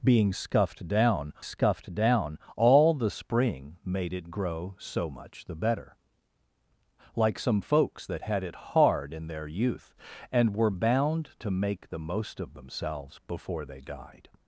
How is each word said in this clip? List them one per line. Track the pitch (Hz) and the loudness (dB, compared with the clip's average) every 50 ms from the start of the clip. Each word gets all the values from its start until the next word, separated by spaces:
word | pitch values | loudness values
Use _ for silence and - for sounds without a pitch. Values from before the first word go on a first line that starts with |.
| - | 6
Being | 127 123 113 104 101 92 | 6 6 6 6 4 0
scuffed | - - - - 113 98 - - - - | -2 -6 0 2 2 2 2 -2 -12 -6
down | 80 101 107 117 120 101 78 73 76 - - | -2 2 4 4 4 4 2 -2 -6 -10 -12
scuffed | - - - - - 107 95 - - - 87 | -16 -16 -4 0 2 2 2 0 -6 -8 -2
down | 95 110 117 123 110 80 76 78 - - - - | 2 2 4 4 2 0 -2 -6 -10 -14 -18 -2
all | - 113 120 131 147 151 165 160 | 4 6 8 8 8 6 6 2
the | 135 120 101 | 2 0 -2
spring | - - - _ 113 117 131 123 78 67 67 73 87 - _ | -2 -4 -8 _ 2 2 2 2 0 -4 -10 -14 -16 -8 _
made | 92 90 95 92 85 90 | -2 -2 -2 -2 -2 -4
it | 92 82 85 | -6 -6 -6
grow | 85 104 98 87 82 82 87 95 95 - | -4 -2 -2 -2 -2 -4 -6 -8 -10 -12
so | - - - 117 87 80 | -14 -6 -4 -2 -2 -2
much | 69 64 - - - - - | -6 -10 -14 -16 -16 -16 -10
the | - 80 | -10 -6
better, | 80 95 113 117 95 - - - _ _ _ _ _ _ _ _ _ _ _ _ _ _ _ _ _ _ _ _ _ - - _ | -2 0 0 0 -2 -4 -16 -20 _ _ _ _ _ _ _ _ _ _ _ _ _ _ _ _ _ _ _ _ _ -20 -8 _
like | 113 110 110 - | 2 2 2 0
some | - - 131 110 101 | 0 0 2 2 2
folks | - - 151 156 147 - _ - - | 2 2 4 4 4 2 _ -14 -8
that | - 131 110 - | -6 -6 -6 -2
had | 110 107 98 95 | -2 -2 -2 -2
it | 85 82 | -4 -8
hard | - - - - 160 151 123 87 76 71 73 78 | -10 -18 0 4 6 6 6 4 0 -4 -6 -8
in | 80 80 | -8 -8
their | 80 80 78 78 | -6 -6 -6 -6
youth, | 78 78 95 117 127 95 80 - _ _ _ - - - - - - | -6 -2 0 0 0 0 -4 -10 _ _ _ -20 -18 -18 -18 -12 -2
and | - 123 120 110 101 | 2 2 2 2 2
were | 104 113 107 | 2 2 2
bound | 98 87 110 117 123 135 143 151 160 165 151 - - _ | 2 2 2 2 2 2 2 0 -2 -4 -6 -8 -14 _
to | - 101 | -4 -2
make | 95 92 101 101 104 - - _ | 0 0 0 0 -2 -4 -6 _
the | - 82 | -8 -6
most | 80 80 90 107 107 - - - | -4 -2 -2 -2 -4 -4 -8 -8
of | 90 69 71 | -8 -8 -10
themselves | 71 65 65 - - 82 78 78 73 71 69 - - _ | -16 -16 -12 -10 -6 -6 -4 -4 -6 -8 -12 -18 -20 _
before | - 90 82 - - 90 80 76 | -8 -8 -8 -6 -6 -6 -6 -6
they | 67 67 67 | -8 -12 -14
died. | 65 67 69 - - - - - - - _ _ _ | -12 -12 -12 -12 -12 -16 -18 -20 -20 -20 _ _ _